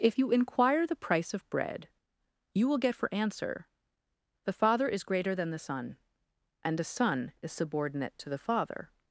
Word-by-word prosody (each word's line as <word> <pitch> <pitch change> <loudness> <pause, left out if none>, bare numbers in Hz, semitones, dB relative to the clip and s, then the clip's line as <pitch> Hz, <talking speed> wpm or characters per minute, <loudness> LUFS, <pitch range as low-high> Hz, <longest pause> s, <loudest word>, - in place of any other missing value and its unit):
If 230 -1 +5
you 265 0 +3
inquire 250 +6 +5
the 335 - -1
price 170 - +1
of 205 -3 -6
bread, - - -3 0.7
you 220 +6 +5
will 290 0 +3
get 245 -1 +2
for - - -2
answer, 210 0 -2 0.8
'The 195 - -1
Father 225 +6 +4
is 200 -2 -2
greater 190 0 0
than 175 -3 -2
the 160 - -5
Son, 135 -5 -7 0.7
and 160 0 0
the 170 - 0
Son 210 - 0
is 165 - -8
subordinate 150 -4 -3
to - - -10
the 140 - -3
Father.' 230 +10 -2
195 Hz, 180 wpm, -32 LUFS, 160-240 Hz, 0.8 s, If